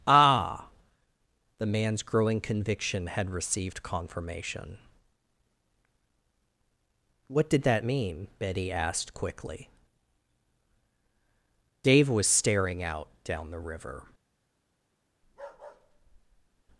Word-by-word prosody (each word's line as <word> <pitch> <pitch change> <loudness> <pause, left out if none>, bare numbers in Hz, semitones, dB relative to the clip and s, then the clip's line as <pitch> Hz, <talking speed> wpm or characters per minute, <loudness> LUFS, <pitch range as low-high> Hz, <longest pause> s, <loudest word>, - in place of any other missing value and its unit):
"Ah!" 140 -6 +6 0.9
The 110 - -5
man's 110 0 -1
growing 110 -1 +1
conviction 105 -3 -3
had 95 +2 -4
received 95 +1 -4
confirmation. 85 0 -8 2.5
"What 150 +3 0
did 150 -4 +3
that 120 -5 +2
mean?" 105 - -4
Betty 95 -1 -4
asked 85 -1 -3
quickly. - - -10 2.1
Dave 140 +1 +7
was 105 -5 +2
staring 95 -5 +4
out 75 -3 -7 0.2
down 80 0 -7
the 85 - -11
river. 80 -1 -13
105 Hz, 80 wpm, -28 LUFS, 90-115 Hz, 2.5 s, Dave